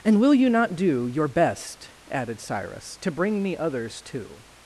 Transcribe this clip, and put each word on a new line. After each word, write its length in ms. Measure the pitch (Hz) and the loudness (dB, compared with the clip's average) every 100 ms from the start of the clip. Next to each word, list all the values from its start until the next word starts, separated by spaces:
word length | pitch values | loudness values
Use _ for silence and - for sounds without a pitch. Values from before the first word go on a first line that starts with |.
"And 160 | 214 208 | 4 6
will 140 | 269 | 6
you 160 | 285 254 | 6 6
not 260 | 226 233 | 4 0
do 320 | 165 190 127 123 | 0 0 2 0
your 200 | 131 151 | -2 0
best," 600 | 165 151 101 - - - - - | 2 2 0 -12 -16 -20 -20 -8
added 300 | 139 117 110 | -6 -6 -8
Cyrus, 580 | - 110 90 - - - | -6 -6 -6 -12 -16 -8
"to 140 | 190 | -6
bring 320 | 143 190 214 | -2 -2 0
me 120 | 196 | -2
others 460 | 170 160 131 113 - | -2 -4 -4 -8 -12
too?" 420 | - 135 98 - - - | -12 -12 -12 -18 -20 -20